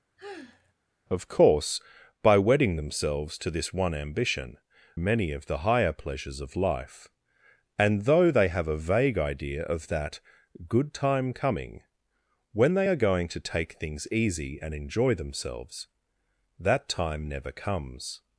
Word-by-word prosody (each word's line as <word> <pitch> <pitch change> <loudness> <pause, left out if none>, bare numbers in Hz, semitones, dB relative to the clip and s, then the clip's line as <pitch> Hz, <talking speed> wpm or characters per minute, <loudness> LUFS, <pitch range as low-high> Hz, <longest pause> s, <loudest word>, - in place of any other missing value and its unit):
Of - - -3
course, 75 0 +5 0.4
by 105 -2 +8
wedding 120 - +5
themselves 75 0 -3
to - - -3
this - - -4
one 90 -2 -1
ambition 75 -4 -3 0.4
many 100 0 +1
of 70 - -8
the - - -4
higher - - +3
pleasures 70 +1 -9
of 70 0 -11
life, - - -3 0.7
and 105 0 +3
though 170 +4 +7
they 95 - +5
have 85 -1 -3
a 75 0 -3
vague 120 +9 +3
idea 70 -1 -3
of 80 -2 -4
that 75 -3 -4 0.5
"good 135 - +1
time 135 -3 0
coming," 65 - -4 0.7
when 180 - +4
they 195 0 +3
are 185 -2 +3
going 90 - +2
to - - -8
take - - -4
things 75 -3 -8
easy 85 -11 -1
and 80 0 -7
enjoy 75 -2 0
themselves, 70 0 -8 0.7
that - - +1
time 75 -3 -3
never 70 -2 -8
comes. 65 -3 -7
80 Hz, 140 wpm, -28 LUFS, 75-110 Hz, 0.7 s, by